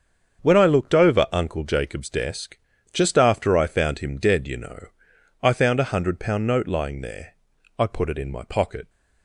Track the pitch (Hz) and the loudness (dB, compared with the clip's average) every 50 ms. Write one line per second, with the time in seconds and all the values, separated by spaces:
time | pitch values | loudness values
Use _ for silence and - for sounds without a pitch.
0 | _ _ _ _ _ _ _ _ - 156 175 202 196 170 151 135 - - - 156 | _ _ _ _ _ _ _ _ 2 4 6 6 6 6 4 2 2 2 4 6
1 | 175 175 123 82 73 - - 90 87 80 - 80 76 73 80 73 71 - - 73 | 6 6 6 4 2 2 0 -2 -2 -2 -4 -8 -4 -2 -2 -2 -2 -2 -6 -12
2 | 73 - - 71 60 71 - - - - - _ _ _ _ _ _ _ - - | -10 -6 -6 -4 -4 -4 -8 -10 -14 -16 -18 _ _ _ _ _ _ _ -2 -2
3 | 180 180 - 147 127 120 107 - - 101 92 82 78 78 - 90 80 76 71 - | -2 2 4 4 4 4 2 2 0 2 2 2 2 0 0 -2 -2 -2 -2 -6
4 | - 71 69 67 - 104 98 80 67 69 64 60 58 - - - - - _ _ | -8 -8 -8 -2 0 2 2 2 -2 -6 -10 -12 -12 -14 -16 -16 -18 -20 _ _
5 | _ _ _ _ _ _ _ _ - 127 123 - 131 123 123 113 110 - - 95 | _ _ _ _ _ _ _ _ 0 0 2 2 0 0 2 0 -2 -2 -2 -2
6 | 85 92 90 - - 110 104 104 110 117 123 127 - - 90 80 73 71 71 69 | -2 -2 -4 -4 -4 -4 -4 -2 -2 -2 -2 -2 -2 -2 -4 -4 -4 -6 -8 -10
7 | 64 58 52 50 - - _ _ _ _ _ _ _ _ _ - 117 107 - - | -10 -12 -12 -14 -16 -18 _ _ _ _ _ _ _ _ _ -4 -4 -4 -2 -4
8 | 87 78 76 73 69 69 67 62 - _ - 107 90 - - - - _ _ _ | -4 -4 -4 -6 -6 -8 -8 -10 -12 _ -2 -2 -2 -2 -4 -16 -16 _ _ _
9 | _ _ _ _ | _ _ _ _